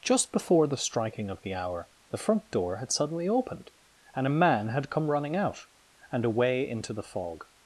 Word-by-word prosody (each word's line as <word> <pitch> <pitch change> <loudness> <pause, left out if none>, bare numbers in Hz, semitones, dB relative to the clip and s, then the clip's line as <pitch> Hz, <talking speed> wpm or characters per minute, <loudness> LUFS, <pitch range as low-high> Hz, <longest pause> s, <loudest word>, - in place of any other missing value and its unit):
Just 255 0 +4
before 180 -7 +5
the 135 -4 -2
striking 110 -3 -2
of 95 - -9
the 95 - -5
hour 90 -2 -5 0.2
the - - -5
front 215 0 +1
door 90 +1 -1
had 130 +3 -8
suddenly 165 +5 +1
opened, 250 +4 -1 0.4
and 130 - 0
a 135 - +2
man 150 -10 +5
had 140 +3 -2
come 155 -1 0
running 145 +2 0
out, 200 +1 -2 0.4
and 120 -2 -1
away 125 +4 +2
into 115 0 -6
the 105 -3 -7
fog. 85 -3 -8
130 Hz, 195 wpm, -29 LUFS, 110-165 Hz, 0.4 s, before